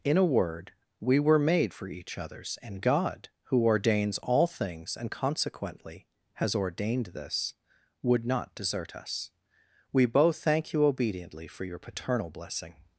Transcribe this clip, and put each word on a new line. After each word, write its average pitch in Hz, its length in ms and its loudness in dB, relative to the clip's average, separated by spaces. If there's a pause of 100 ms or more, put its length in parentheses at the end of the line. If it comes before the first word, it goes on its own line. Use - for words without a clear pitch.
In 147 140 4
a 190 80 6
word 92 480 0 (260)
we 127 200 4
were 151 180 4
made 147 380 2
for 95 120 -10
each 90 300 -10
others, - 460 -10
and 101 180 -8
God, 143 480 0 (160)
who 123 180 2
ordains 107 560 2
all 135 280 2
things 85 500 -6
and 117 140 -6
consequently - 960 -6 (260)
has 113 220 -2
ordained 104 520 -2
this, - 460 -8 (480)
would 120 220 4
not 120 300 -2
desert 95 420 -6
us. - 340 -10 (640)
We 131 140 6
both 147 320 4
thank 156 340 0
you 147 140 4
obediently 90 640 -2
for - 180 -8
your 90 120 -8
paternal 110 520 -4
blessing." 85 540 -12 (160)